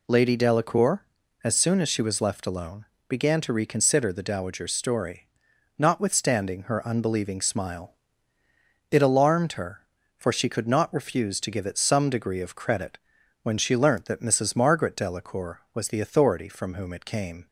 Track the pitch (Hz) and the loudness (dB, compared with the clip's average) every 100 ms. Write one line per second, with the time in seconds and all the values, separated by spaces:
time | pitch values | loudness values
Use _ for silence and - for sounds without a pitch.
0 | - 120 123 120 120 113 - 113 123 196 | 4 4 4 4 4 2 2 2 2 2
1 | _ _ _ _ 120 - 160 190 156 - | _ _ _ _ -2 0 2 2 0 -2
2 | 110 98 104 92 - 92 85 101 - _ | -2 0 -2 -2 -6 -6 -8 -12 -18 _
3 | _ 123 147 160 147 113 110 110 - 151 | _ 0 2 2 0 -2 -2 2 2 4
4 | 113 92 95 101 92 87 85 - - 117 | 0 -4 -4 -4 -6 -8 -8 -6 -2 -2
5 | 87 87 _ _ _ _ _ - 151 170 | -4 -10 _ _ _ _ _ 0 0 2
6 | 202 - - 117 95 92 98 110 117 117 | 0 0 2 0 0 -6 -4 -4 -2 -2
7 | 113 113 101 95 - - 92 87 85 _ | 0 0 -2 -4 -4 -4 -6 -8 -12 _
8 | _ _ _ _ _ _ _ _ _ 151 | _ _ _ _ _ _ _ _ _ 4
9 | 139 131 143 165 170 - 87 - _ _ | 6 6 6 4 0 -4 -10 -10 _ _
10 | _ _ 127 - 123 - 113 139 170 143 | _ _ -2 0 -2 -2 2 2 2 -4
11 | - 131 107 95 - 101 95 - - 143 | -4 -2 -2 -4 -4 -4 -4 -2 2 4
12 | 143 127 101 92 87 - - 104 90 - | 2 0 -2 -4 -6 -6 -2 -2 -4 -14
13 | _ _ _ _ 117 107 - 123 147 120 | _ _ _ _ -4 -2 0 4 4 2
14 | - 110 117 - 107 120 131 165 95 - | -4 -6 -2 0 0 2 4 4 0 -2
15 | 95 90 - 101 85 - _ 117 - 107 | -4 -4 -8 -8 -8 -12 _ -8 -4 -4
16 | 104 156 135 85 90 - 98 90 92 87 | 0 4 4 2 -6 -10 -8 -6 -8 -10
17 | - 113 92 85 87 | -8 -6 -6 -10 -16